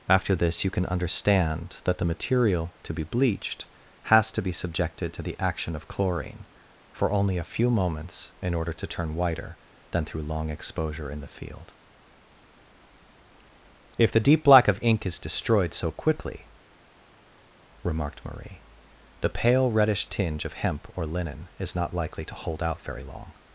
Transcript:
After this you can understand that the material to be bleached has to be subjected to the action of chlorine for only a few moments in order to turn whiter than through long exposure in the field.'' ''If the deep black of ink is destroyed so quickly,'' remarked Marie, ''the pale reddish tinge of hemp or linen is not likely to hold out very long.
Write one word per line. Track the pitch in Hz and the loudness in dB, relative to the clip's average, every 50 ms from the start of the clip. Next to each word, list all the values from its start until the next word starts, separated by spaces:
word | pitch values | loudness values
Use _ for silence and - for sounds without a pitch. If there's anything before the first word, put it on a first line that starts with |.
| _ | _
After | - 95 95 - - 95 | 4 4 4 4 2 2
this | 82 87 85 - - - | 2 2 2 2 0 -2
you | 95 | 0
can | - 90 87 | 0 0 -2
understand | - 90 87 87 80 - - - 107 101 95 85 78 78 82 85 87 - - - | 0 -2 -2 -2 -2 -2 0 2 4 4 4 4 2 0 -4 -6 -10 -12 -4 -2
that | - 90 | -2 0
the | - - | 2 0
material | 85 82 - - - 131 127 120 107 90 82 82 85 - - - | -2 0 -2 -2 0 2 2 4 4 2 2 -2 -4 -8 -12 -8
to | - 80 | -6 -4
be | 80 78 | -4 -4
bleached | - - 120 135 123 92 - - - - - - - - - - - - - - | -2 0 2 2 2 2 -2 -6 -10 -10 -12 -14 -20 -20 -20 -20 -20 -20 -20 2
has | - 113 110 107 - | 4 4 4 4 2
to | - - | -2 -2
be | 92 95 | -2 -2
subjected | 87 - - 87 82 - 87 80 - - 87 82 - | -2 -2 -4 -4 -2 -2 -2 -2 -2 -6 -6 -6 -6
to | - | -6
the | 80 85 - - | -6 -6 -4 -2
action | 95 92 87 - - - 82 | -2 -2 -2 -4 -6 -6 -6
of | 76 - - | -6 -8 -8
chlorine | - - 98 92 87 80 69 - - - - - - - - - - - - - | -4 -2 -2 0 0 -2 -6 -8 -12 -16 -18 -20 -20 -20 -20 -20 -20 -20 -20 -20
for | - - 107 80 | -4 -2 0 2
only | 101 101 101 98 92 90 | 2 2 2 2 0 -2
a | 82 | -4
few | - - - 120 123 | -4 0 0 2 2
moments | 123 104 92 87 80 78 80 90 - - - - - - | 4 2 2 2 0 -2 -6 -6 -8 -8 -8 -10 -10 -6
in | - 90 85 | -4 -2 0
order | 82 82 82 | 0 -2 -2
to | 80 - - | -4 -6 -6
turn | - - - 85 78 78 | -6 -4 -4 -4 -2 -2
whiter | 82 87 87 82 - - - 80 - - - - - - - | 0 0 0 -2 -4 -8 -12 -14 -16 -20 -20 -20 -20 -12 -2
than | - 87 78 | -2 -2 -2
through | - - 80 | 0 -4 -6
long | 76 76 80 80 78 78 | -4 -2 -2 -2 -2 -4
exposure | 76 - - - - - 80 80 76 80 76 69 | -4 -4 -6 -6 -4 -2 -4 -2 -4 -6 -8 -6
in | 73 73 | -8 -8
the | 71 - - | -10 -12 -12
field.'' | - - 78 - - - - - - - - - - - - - - - _ - - - - _ - - - - - - - - - - - - - - - - - - - - - - - - - - - - - | -12 -12 -12 -12 -14 -18 -20 -20 -20 -20 -20 -20 -20 -20 -20 -20 -20 -20 _ -20 -20 -20 -20 _ -20 -20 -20 -20 -20 -20 -20 -20 -20 -20 -20 -20 -20 -20 -20 -20 -20 -20 -20 -20 -20 -20 -20 -20 -20 -20 -12 2 2
''If | 113 110 | 2 4
the | - 113 104 | 4 4 6
deep | 131 156 156 - | 6 6 6 8
black | 143 139 127 120 - | 10 10 10 10 6
of | 95 - | 0 2
ink | - 117 113 104 - | 2 2 2 2 0
is | 92 - - | -4 -4 -4
destroyed | - - - - - - 113 104 92 85 - | -6 -4 -4 -2 2 4 4 4 4 2 -2
so | - - 82 | -2 -2 -2
quickly,'' | - - - 156 156 - - - - - - - - - - - - - - - - - - - - - - - - - - - - - - - - - | -4 0 0 0 0 0 -4 -6 -8 -8 -16 -20 -20 -20 -20 -20 -20 -20 -20 -20 -20 -20 -20 -20 -20 -20 -20 -20 -20 -20 -20 -20 -20 -20 -20 -20 -20 -6
remarked | - 87 78 80 76 71 - - - | -4 -4 -2 -2 -4 -4 -6 -10 -12
Marie, | - 73 - - - 95 - - - - - - - - - - - - - | -10 -10 -10 -12 -14 -16 -18 -20 -20 -20 -20 -20 -20 -20 -20 -20 -20 -8 -4
''the | - 85 - | -4 -2 -2
pale | - - 120 123 131 131 123 | 2 2 4 4 4 2 4
reddish | 110 110 107 110 104 - - - | 4 4 4 4 2 0 -2 -4
tinge | - - 95 82 76 76 - | -2 -2 0 0 -2 -4 -4
of | 76 - - - | -6 -6 -2 0
hemp | 98 78 71 - - - | 0 0 -2 -6 -8 -6
or | - 82 | -4 -4
linen | 78 80 90 87 78 - 73 85 - - - | -2 -2 -2 -2 -4 -6 -10 -14 -16 -8 -4
is | 95 87 - | -4 -2 0
not | 90 85 - | -2 -2 -2
likely | 87 87 82 80 - - 80 | -2 -2 -4 -4 -4 -8 -8
to | - - - | -8 -10 -8
hold | - 87 80 78 | -6 -6 -4 -2
out | 85 82 78 - | -2 -4 -4 -4
very | - - 64 58 | -8 -10 -8 -8
long. | 67 69 - 107 - 80 - - - - | -10 -10 -12 -12 -14 -14 -18 -20 -20 -20